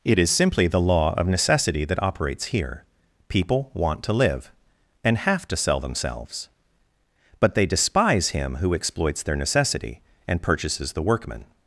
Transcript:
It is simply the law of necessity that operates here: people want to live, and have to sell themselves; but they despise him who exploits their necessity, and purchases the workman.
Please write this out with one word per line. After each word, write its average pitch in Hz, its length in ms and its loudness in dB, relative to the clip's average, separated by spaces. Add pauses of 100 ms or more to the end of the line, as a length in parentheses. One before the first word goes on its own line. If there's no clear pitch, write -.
It 117 140 4
is 85 140 4
simply 180 360 4
the 87 140 2
law 85 340 4
of 87 120 0
necessity 90 580 0
that 87 160 -2
operates 78 440 -4
here: 71 400 -6 (420)
people 117 460 0
want 82 300 -2
to 107 100 -2
live, 95 360 0 (540)
and 113 140 2
have 190 300 -2
to 117 100 -4
sell 69 220 0
themselves; 62 680 -8 (920)
but 110 160 2
they 101 120 4
despise 117 640 2
him 67 260 -4
who 90 180 0
exploits 78 480 -2
their 76 140 -2
necessity, 71 680 -2 (260)
and 87 120 0
purchases 78 520 -2
the 80 100 -6
workman. 78 440 -4 (220)